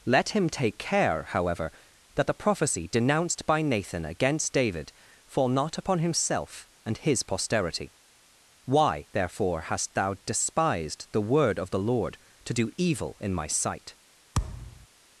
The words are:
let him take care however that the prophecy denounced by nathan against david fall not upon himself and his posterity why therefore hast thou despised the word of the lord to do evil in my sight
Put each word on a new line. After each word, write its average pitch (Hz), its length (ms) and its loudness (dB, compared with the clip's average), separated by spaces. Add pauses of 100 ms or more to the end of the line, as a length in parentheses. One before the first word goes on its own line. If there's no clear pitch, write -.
let 139 240 4
him 185 200 2
take 120 300 -2
care 113 440 0
however 87 480 -2 (440)
that 139 120 2
the 143 60 0
prophecy 151 540 0
denounced 147 580 2
by 156 160 2
nathan 104 420 -2
against 131 480 0
david 98 400 0 (340)
fall 135 220 0
not 135 300 0
upon 185 220 0
himself 156 680 -2 (200)
and 110 100 -2
his 147 240 2
posterity 92 720 -2 (760)
why 123 460 2
therefore 90 580 -2
hast - 240 -4
thou 98 220 0 (100)
despised 120 840 -2
the 110 100 2
word 117 380 2
of 92 100 -4
the - 80 -2
lord 104 400 0 (280)
to - 80 -6
do 117 240 2
evil 151 420 -2
in 98 140 -2
my 78 140 -2
sight - 480 -4 (1200)